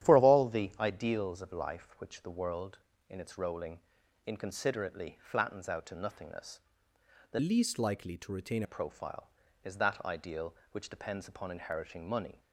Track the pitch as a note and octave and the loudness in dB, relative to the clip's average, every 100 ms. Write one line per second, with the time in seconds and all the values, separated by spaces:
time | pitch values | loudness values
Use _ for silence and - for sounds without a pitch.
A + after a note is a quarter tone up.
0 | - D3 C3 C#3+ B2+ A2 G2 - G#2+ F#2+ | 10 10 12 10 6 0 -2 0 -2 0
1 | A#2+ A2 G2 F2+ F#2 E2+ D2 E2 - - | 0 0 0 -6 -8 -6 -6 -8 -14 -16
2 | - - F2+ F2 F2+ F2 F#2+ - _ _ | -14 -12 -12 -4 -4 -2 -6 -12 _ _
3 | _ F#2 E2+ - F2+ E2+ E2 E2+ _ _ | _ -12 -12 -4 -4 -4 -8 -10 _ _
4 | _ _ - A2 G#2 - C#3 A#2 F#2+ F#2 | _ _ -10 -6 -6 -2 -2 -2 -6 -6
5 | E2 - - A2+ G#2 G2 F2+ E2+ - F2 | -12 -12 -4 -2 0 -4 -6 -6 -6 -6
6 | G2+ - D#2+ - - - _ _ _ _ | -6 -8 -12 -12 -12 -18 _ _ _ _
7 | _ - - - D#3 A#3 A3+ - A2 G2+ | _ -20 -6 -2 2 4 2 2 0 0
8 | F#2 F2+ - F#2+ - A2+ G#2 - D#2 - | -6 -8 -6 -6 -2 -2 -2 -4 -6 -4
9 | E2 - - _ _ _ G2 G2 G#2 - | -8 -8 -14 _ _ _ -12 2 2 2
10 | - E2+ F2 D#2+ E2 - _ G#2 - - | -6 -6 -4 -6 -6 -10 _ -10 -10 -10
11 | - G2 - - F#2+ E2+ - D#2+ D#2+ E2+ | -6 -6 -8 -10 -8 -8 -6 -6 -6 -12
12 | E2 A#2 F2 - _ | -4 -4 -4 -14 _